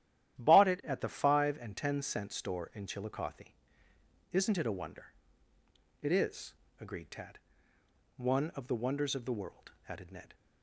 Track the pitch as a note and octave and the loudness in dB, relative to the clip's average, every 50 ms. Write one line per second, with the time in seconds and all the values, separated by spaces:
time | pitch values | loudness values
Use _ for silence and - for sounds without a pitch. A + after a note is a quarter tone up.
0 | _ _ _ _ _ _ _ - A#2+ C#3 D#3+ F#3+ G3+ F#3+ F#3 F3+ - - C#3 - | _ _ _ _ _ _ _ 0 8 10 10 10 10 8 4 -2 -2 -4 -4 -2
1 | - G#2+ - - - C#3+ D3 D3 D3 D3 C#3 - A#2+ G#2+ F#2+ - - C#3+ C#3+ C#3+ | -2 -6 -2 2 4 6 6 6 4 2 0 -4 -8 -8 -8 -2 -2 0 0 0
2 | C#3 - - A2 G2+ G2 - - - G#2 F#2 F2 E2+ - - G#2+ G2+ F#2+ - G2+ | -2 -4 -4 -4 -6 -4 -8 -6 -4 -4 -4 -2 -4 -6 -8 -10 -8 -6 -6 -6
3 | G2 G#2+ - - F2 D2 - - - - _ _ _ _ _ _ - - - _ | -6 -6 -6 -4 -6 -6 -6 -10 -20 -20 _ _ _ _ _ _ -20 -20 -20 _
4 | _ _ _ _ _ _ - F#3 F#3+ - G3+ F#3 C#3+ A#2+ G2+ F#2 E2 D#2 - - | _ _ _ _ _ _ -2 -2 0 0 0 0 0 -2 -2 -2 -6 -8 -10 -14
5 | - - _ - _ _ _ _ _ _ _ _ _ _ _ _ _ _ _ _ | -18 -20 _ -20 _ _ _ _ _ _ _ _ _ _ _ _ _ _ _ _
6 | - C#3+ E3+ G3 E3+ - - - - - - _ _ _ _ _ A2+ G2+ G2+ F2 | -2 0 2 2 2 0 -2 -10 -14 -14 -18 _ _ _ _ _ -10 -8 -8 -8
7 | E2 - - - F#2 - - - _ _ - _ _ _ _ _ _ _ _ _ | -8 -10 -10 -12 -12 -12 -14 -20 _ _ -20 _ _ _ _ _ _ _ _ _
8 | _ _ _ - B2 B2 C3 C3+ D3 - - C#3 A#2+ B2 B2+ A2 A#2 B2+ C#3+ C#3+ | _ _ _ -4 0 2 2 2 0 -2 -4 -8 -4 -2 -2 -2 0 -2 -2 -2
9 | D3 C#3 - C3+ A#2+ B2+ A#2+ G#2 F#2+ F2 - - - - - _ _ - F#2 E2+ | -2 -2 -4 -4 -4 -4 -4 -4 -4 -8 -10 -14 -20 -20 -20 _ _ -12 -10 -10
10 | F#2 F2 F#2+ F2+ - - - _ _ _ _ _ | -10 -12 -14 -14 -16 -16 -20 _ _ _ _ _